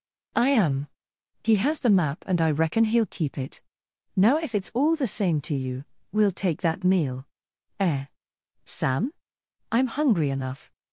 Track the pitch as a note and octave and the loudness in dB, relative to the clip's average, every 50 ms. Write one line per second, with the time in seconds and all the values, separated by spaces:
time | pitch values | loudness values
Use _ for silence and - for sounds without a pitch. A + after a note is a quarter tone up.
0 | _ _ _ _ _ _ _ - B3 C4+ C#4+ A#3 F#3 D3 C3+ C3+ D3 - _ _ | _ _ _ _ _ _ _ 0 2 2 2 2 2 2 0 -2 -6 -8 _ _
1 | _ _ _ _ _ _ _ _ _ - A3 F#3+ A3 C#4+ D#4+ - - A#3 G3+ F#3+ | _ _ _ _ _ _ _ _ _ 0 0 2 2 -2 -2 0 2 2 4 4
2 | E3 C#3+ D3 _ - - F#3 E3 E3 D#3+ D3 D3 D#3+ D#3+ - A3 A3+ G#3+ A3 A#3 | 2 0 -2 _ -4 -2 0 2 2 0 2 0 0 0 2 0 0 2 2 0
3 | A3 - - - E3 C#3 - C#3+ C3 - - - _ _ _ _ _ _ _ _ | 0 -2 -4 -4 -4 -4 -2 -6 -8 -8 -10 -18 _ _ _ _ _ _ _ _
4 | _ _ _ F#3+ F#3 A3 C#4 D#4+ E4+ B3+ - G3+ F#3 - _ B3 C#4+ D#4+ E4 - | _ _ _ 2 2 4 2 0 -2 -2 -4 -4 -4 -4 _ 0 0 0 0 0
5 | C#4+ G#3+ - - G#3 F3+ D#3+ D3 - - D3 C3+ C3 B2+ B2+ B2+ D3 _ - - | -2 -4 -2 -2 0 0 0 -2 -2 -4 -4 -4 -4 -4 -6 -8 -10 _ -20 -20
6 | - _ - G#3+ G#3+ G3+ F#3 - - F#3 D#3 - - E3+ D#3+ - - F3+ F#3+ F#3 | -20 _ 0 2 2 2 2 0 -2 -2 -2 0 -2 -2 -2 0 0 2 2 2
7 | D#3 C3 B2+ C3 C3+ _ _ _ _ _ _ _ _ _ _ - G3 F3 D3 C3+ | 0 -2 -4 -8 -10 _ _ _ _ _ _ _ _ _ _ -2 0 0 0 -2
8 | C#3 - _ _ _ _ _ _ _ _ _ _ _ - - - D#3+ C3+ C3 C3+ | -4 -8 _ _ _ _ _ _ _ _ _ _ _ -8 -4 -2 0 0 0 0
9 | F#3+ D4 _ _ _ _ _ _ _ _ _ _ _ _ - A#3+ C4 A#3+ - C#4+ | -2 -4 _ _ _ _ _ _ _ _ _ _ _ _ -2 0 0 0 -2 0
10 | D#4 C#4+ G3+ E3+ D3+ C#3 C3+ C3+ C3 C3 C3+ - - _ _ _ _ _ | 0 2 2 2 0 0 -2 -4 -4 -6 -8 -10 -14 _ _ _ _ _